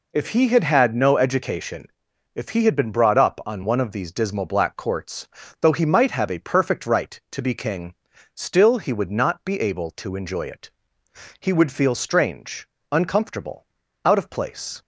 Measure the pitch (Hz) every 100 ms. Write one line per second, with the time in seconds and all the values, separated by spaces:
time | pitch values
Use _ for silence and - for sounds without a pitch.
0 | _ 151 - 226 254 240 147 147 120 117
1 | 135 139 131 131 - 87 - 80 - _
2 | _ _ _ 85 - 226 220 139 117 107
3 | 113 107 110 - - 104 98 120 117 101
4 | 87 - 107 101 87 101 90 - 120 87
5 | - - - - - _ 160 156 156 180
6 | 262 131 107 87 - - - - 117 110
7 | - - _ - 127 117 117 95 87 -
8 | _ _ _ - - 180 214 247 151 107
9 | 92 104 139 180 - - 107 90 82 -
10 | 104 95 90 90 71 69 - _ _ _
11 | _ - - _ - 170 156 - 139 120
12 | - 175 120 64 - - - _ _ 156
13 | 180 202 220 - 71 - _ _ _ _
14 | 160 202 - - 82 - - -